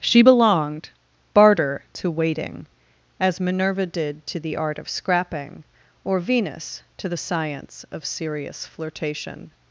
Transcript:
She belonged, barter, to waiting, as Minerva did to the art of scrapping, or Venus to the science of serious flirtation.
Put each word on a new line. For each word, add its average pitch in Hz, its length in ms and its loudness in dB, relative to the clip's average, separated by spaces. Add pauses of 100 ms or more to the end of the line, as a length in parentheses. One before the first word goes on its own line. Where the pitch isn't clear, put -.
She 233 200 6
belonged, 208 680 4 (440)
barter, 190 480 6 (120)
to 175 160 -4
waiting, 156 560 -4 (520)
as 185 220 0
Minerva 190 440 0
did 151 420 -4
to - 120 -8
the 156 160 -6
art 156 220 -2
of - 140 -12
scrapping, 165 720 -4 (420)
or 190 140 0
Venus 190 640 -2 (160)
to 180 100 -6
the 170 80 -2
science 156 760 -6
of 160 140 -10
serious 151 600 -8
flirtation. 156 840 -8 (200)